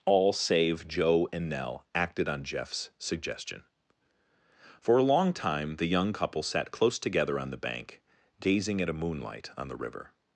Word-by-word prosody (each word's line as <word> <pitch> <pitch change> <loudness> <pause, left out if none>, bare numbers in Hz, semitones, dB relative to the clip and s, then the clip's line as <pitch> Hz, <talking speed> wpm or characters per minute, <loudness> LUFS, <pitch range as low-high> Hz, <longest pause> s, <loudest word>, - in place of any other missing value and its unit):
All 100 +1 +6
save 85 -3 +3
Joe 85 +2 +3
and 85 0 -4
Nell 65 -5 -6
acted - - 0
on 70 -1 -3
Jeff's 70 - -5
suggestion. - - -5 1.2
For 115 - +5
a 130 - +7
long 140 +8 +5
time 75 - -2
the 85 - 0
young 90 +4 +2
couple 105 - -2
sat - - -1
close - - +3
together 70 - +1
on 65 0 -6
the 65 - -8
bank, - - -7 0.4
gazing 100 +1 +2
at 90 - 0
a - - -1
moonlight 80 -2 -6
on 70 +1 -7
the 65 - -9
river. - - -10
85 Hz, 170 wpm, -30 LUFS, 70-95 Hz, 1.2 s, a